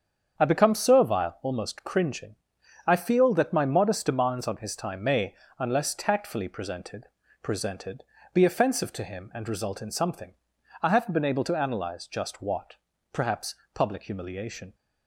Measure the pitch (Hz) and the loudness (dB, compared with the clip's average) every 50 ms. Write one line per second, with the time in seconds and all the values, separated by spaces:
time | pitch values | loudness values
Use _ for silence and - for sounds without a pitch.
0 | _ _ _ _ _ _ _ _ 156 143 160 - 208 208 214 - - - 254 269 | _ _ _ _ _ _ _ _ 2 2 6 6 6 4 4 2 6 6 8 8
1 | 208 117 107 92 87 85 - _ - 135 131 117 101 - - - _ - - 190 | 8 6 2 0 0 -2 -4 _ -6 -4 -2 -2 -4 -4 -8 -12 _ -2 0 0
2 | 180 147 113 - - 107 107 _ _ _ _ _ _ - - - _ - 175 175 | 0 0 -2 -6 -12 -14 -20 _ _ _ _ _ _ -20 -20 -6 _ 2 2 2
3 | - - 240 240 254 262 214 165 147 - - 156 143 135 135 170 202 214 214 - | 2 0 4 6 6 6 6 2 2 2 2 2 2 4 4 4 4 4 0 0
4 | - - 135 127 123 127 127 123 117 117 104 - 110 101 - - - 104 95 95 | 0 0 2 2 0 0 0 -2 -4 -6 -6 -6 -8 -10 -10 -8 -8 -8 -8 -4
5 | 101 131 143 117 98 - _ _ - _ _ - 131 120 123 - 143 - - - | -2 0 2 0 0 -2 _ _ -20 _ _ -6 -4 -2 0 -2 -2 -2 -8 -4
6 | - - 208 208 - - - 110 92 90 - - 98 95 92 90 92 - - 104 | 0 0 0 0 -2 -6 -6 -6 -6 -6 -8 -8 -8 -8 -8 -10 -10 -12 -14 -16
7 | - _ _ _ _ _ _ _ - - 107 95 - 101 95 95 - 98 95 - | -16 _ _ _ _ _ _ _ -6 -4 -4 -2 -4 -6 -6 -6 -10 -12 -12 -12
8 | - _ _ _ - - _ 180 185 175 - - 240 269 254 - - - - - | -18 _ _ _ -20 -2 _ 4 4 4 6 2 2 2 2 -2 -4 -6 -6 -10
9 | 104 - 98 92 95 113 - 117 110 113 110 95 110 101 98 - 107 104 - - | -10 -8 -10 -12 -12 -10 -10 -8 -4 -4 -4 -4 -4 -6 -6 -6 -8 -8 -2 -2
10 | 165 180 - - 90 - _ _ _ _ _ _ _ _ - - - 165 190 240 | -2 -2 -2 -6 -14 -16 _ _ _ _ _ _ _ _ -8 -2 0 2 2 2
11 | 226 - 165 160 147 143 135 135 127 - 170 160 143 135 123 101 87 85 87 87 | 2 2 0 0 0 2 0 0 0 0 0 -2 0 -2 -2 -4 -4 -4 -6 -10
12 | - - - 110 95 - - - - 98 95 82 - _ - _ _ _ _ _ | -14 -8 -6 -6 -6 -6 -8 -8 -4 -4 -4 -4 -6 _ -20 _ _ _ _ _
13 | _ _ - - 127 117 104 - - - - _ _ _ _ - 135 104 101 92 | _ _ -4 -2 -2 -2 -2 -4 -6 -12 -12 _ _ _ _ -2 -2 -2 -2 -10
14 | - - 104 95 90 92 92 95 107 - - - 92 95 _ _ _ _ _ _ | -8 -8 -8 -8 -8 -8 -8 -8 -8 -8 -10 -12 -16 -16 _ _ _ _ _ _
15 | _ | _